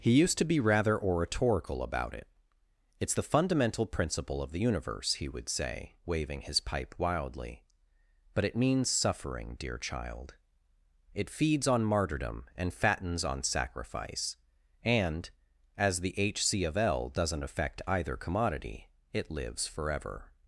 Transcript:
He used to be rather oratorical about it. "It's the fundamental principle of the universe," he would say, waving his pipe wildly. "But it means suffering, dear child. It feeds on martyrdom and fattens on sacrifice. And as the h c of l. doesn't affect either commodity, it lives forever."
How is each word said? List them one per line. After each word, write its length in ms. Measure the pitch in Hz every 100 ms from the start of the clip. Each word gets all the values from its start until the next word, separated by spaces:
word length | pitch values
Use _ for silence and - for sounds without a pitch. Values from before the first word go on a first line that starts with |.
He 160 | 117 127
used 220 | 175 -
to 60 |
be 140 | 160 160
rather 400 | 107 107 104 107
oratorical 840 | 98 87 85 - 123 92 - 65
about 320 | 64 64 60
it. 120 | 55 - _ _ _ _ _ _ _
"It's 140 | -
the 200 | - -
fundamental 540 | 143 180 165 123 -
principle 560 | 113 - 85 - - 69
of 120 | 69
the 80 | 85
universe," 560 | 120 90 65 52 -
he 140 | - 69
would 200 | - -
say, 460 | - 67 - - _
waving 380 | - 82 73 69
his 180 | - 73
pipe 360 | - 73 67 -
wildly. 640 | 87 87 69 62 60 60 _ _ _ _ _ _ _
"But 100 | -
it 120 | 98 113
means 340 | 131 131 123
suffering, 640 | - 107 - 69 62 57
dear 240 | 60 65 60
child. 580 | - 64 60 58 64 - _ _ _ _ _ _ _
It 160 | 98 95
feeds 380 | - 156 151 131
on 160 | 123
martyrdom 680 | 110 104 92 73 62 55 - -
and 180 | 90
fattens 500 | - 110 101 90 85
on 200 | 73 67
sacrifice. 920 | - 76 60 60 55 - - - - - _ _ _ _
And 480 | 113 120 87 80 - _ _ _ _ -
as 220 | 101 87
the 180 | 90 92
h 260 | 101 -
c 200 | - 104
of 120 | 82 85
l. 320 | 110 65 62
doesn't 360 | 69 82 80
affect 360 | 67 - 73 - -
either 300 | 95 73 62
commodity, 760 | - 92 117 76 55 57 - _ _
it 180 | 107 -
lives 380 | 78 60 - -
forever." 680 | - 76 73 52 50 - _